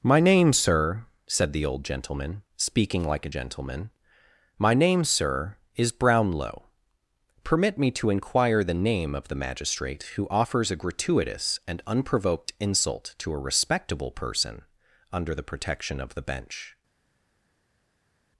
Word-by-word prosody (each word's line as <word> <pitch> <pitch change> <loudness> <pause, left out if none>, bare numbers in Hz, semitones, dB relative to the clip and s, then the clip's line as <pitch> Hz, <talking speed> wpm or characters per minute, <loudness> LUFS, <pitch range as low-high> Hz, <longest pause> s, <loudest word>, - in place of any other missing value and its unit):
"My 135 +4 +7
name, 175 -2 +8
sir," 85 - +3 0.2
said 70 - +1
the 75 0 -2
old 70 -2 -4
gentleman, 70 +8 -7
speaking 100 -6 +1
like 75 -1 -3
a - - -8
gentleman, 65 - -8 0.7
"my 105 +3 +5
name, 175 +5 +5
sir, 85 - +1 0.2
is 120 0 +2
Brownlow. 115 - +2 0.8
Permit 195 +4 +2
me 135 -2 +4
to 115 -3 0
inquire 110 +2 +2
the 90 -2 -2
name 90 -6 0
of 70 - -8
the 70 - -6
magistrate 65 +1 -4
who 100 -1 -3
offers 115 +2 +1
a 95 - -2
gratuitous 75 - -1
and 85 0 -7
unprovoked 115 -7 -1
insult 100 -2 0
to 80 - -6
a 75 - -5
respectable 70 -1 0
person, - - -2 0.5
under 85 -2 -4
the - - -7
protection 70 - -6
of 65 - -10
the - - -9
bench." 65 -2 -9
95 Hz, 135 wpm, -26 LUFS, 75-120 Hz, 0.8 s, name